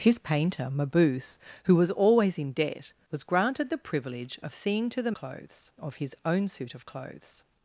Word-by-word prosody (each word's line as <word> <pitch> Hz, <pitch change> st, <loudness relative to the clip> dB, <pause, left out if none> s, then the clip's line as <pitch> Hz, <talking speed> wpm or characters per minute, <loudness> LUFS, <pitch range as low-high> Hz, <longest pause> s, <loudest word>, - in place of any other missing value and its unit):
His 235 Hz, +1 st, +6 dB
painter, 150 Hz, -, -1 dB
Mabuse, 140 Hz, -1 st, +2 dB, 0.3 s
who 185 Hz, -, +8 dB
was 175 Hz, +2 st, +4 dB
always 200 Hz, -3 st, +5 dB
in 140 Hz, -3 st, -5 dB
debt, 155 Hz, +3 st, -3 dB, 0.2 s
was 150 Hz, -3 st, -6 dB
granted 255 Hz, +10 st, +1 dB
the 325 Hz, -, -2 dB
privilege 130 Hz, -, -6 dB
of 150 Hz, -, -10 dB
seeing 210 Hz, +3 st, -2 dB
to 250 Hz, +1 st, -4 dB
the 235 Hz, -, -1 dB
clothes 135 Hz, -10 st, -12 dB
of 145 Hz, -4 st, -10 dB
his 140 Hz, -3 st, -7 dB
own 185 Hz, +5 st, +1 dB
suit 130 Hz, -10 st, -9 dB
of -, -, -17 dB
clothes. -, -, -14 dB
170 Hz, 180 wpm, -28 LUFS, 140-205 Hz, 0.3 s, who